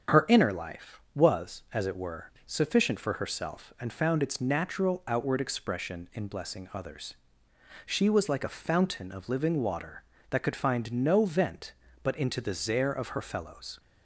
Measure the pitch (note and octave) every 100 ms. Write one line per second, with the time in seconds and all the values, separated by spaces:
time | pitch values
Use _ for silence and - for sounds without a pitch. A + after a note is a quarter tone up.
0 | - D#3 - A#3 B2 F2+ D#2+ - - -
1 | _ C#3 D#3+ F2+ F2 - - A2+ F#2+ F#2
2 | F2+ E2 - - - - D3 A#3+ - G#2
3 | - - G2 - E2 D#2 - - A#2+ -
4 | D#3+ D#3+ C#3 - B2+ D3 F3+ - F#3+ F3+
5 | - A#2+ C3+ C3 C3 - - F2+ - F2
6 | E2+ - G#2 G2 F2 G2 F#2 G2 F2 -
7 | - - _ _ _ _ - - - -
8 | G3+ G#3+ F#3+ C#3 - - - E3+ F3+ -
9 | F#2+ F#2+ G2+ C3 D#3+ D#3+ A2 E2+ D#2+ -
10 | _ _ - C3 - - C#3 B2 A2 A#2+
11 | C#3 G3+ G#3 D#3 C3+ E2 - - - -
12 | C3+ B2+ B2+ - - F2+ - A2+ C3+ C#3
13 | B2 - - F#2 E2 - - - _ _